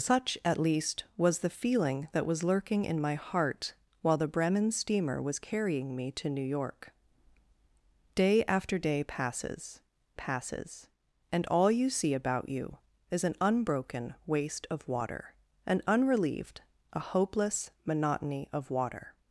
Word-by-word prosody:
Such, 255 +1 +3
at 170 -2 +3
least, 155 0 +1
was 175 -1 +4
the 180 - 0
feeling 165 - 0
that - - +1
was 165 +1 0
lurking 195 +3 +2
in 160 -3 -1
my 150 0 0
heart 145 - -1 0.3
while 160 -1 +4
the 155 0 +1
Bremen 175 +8 +2
steamer 210 - 0
was 145 0 -1
carrying 155 - -2
me 130 +1 -4
to 155 - -4
New 140 -1 -2
York. 135 0 -4 1.2
Day 200 +4 +6
after 190 0 +1
day 150 -3 +1
passes 125 -3 -5 0.3
passes - - -6 0.4
and 170 0 +1
all 180 +4 +6
you 250 +4 +3
see 165 - +2
about 130 -1 -1
you 135 -1 -6 0.3
is 175 0 -1
an 175 -3 +1
unbroken 150 - +1
waste 150 -1 -1
of 160 -2 -5
water, 120 -3 -4 0.3
an 185 - +2
unrelieved, 220 - +2 0.3
a - - -4
hopeless 205 +3 0
monotony 150 -2 -1
of 145 -3 -5
water. 130 -5 -3
160 Hz, 145 wpm, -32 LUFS, 140-195 Hz, 1.2 s, Day